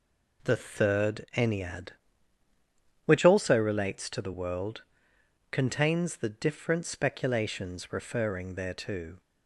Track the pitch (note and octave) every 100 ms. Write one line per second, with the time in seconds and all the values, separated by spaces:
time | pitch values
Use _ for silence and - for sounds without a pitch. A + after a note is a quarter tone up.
0 | _ _ _ _ - A2+ - - G#2 G2+
1 | G#2+ G#2+ - - A#2 G2+ F2+ F2 F#2 -
2 | _ _ _ _ _ _ _ _ _ _
3 | - D#3 F3 G3+ - B2 G#2+ G#2 G2 -
4 | - - F#2+ F2+ F2+ F2+ G2+ A#2 _ _
5 | _ _ _ _ _ - B2+ - D3+ E3+
6 | F3 - A2+ G#2+ D#3 - - E3+ E3+ -
7 | C#3+ - C3+ A#2+ G#2+ - F#2+ F2+ - G2
8 | - A#2+ A2 F#2 F#2 F#2 F#2 F2+ - G2
9 | E2 F2+ _ _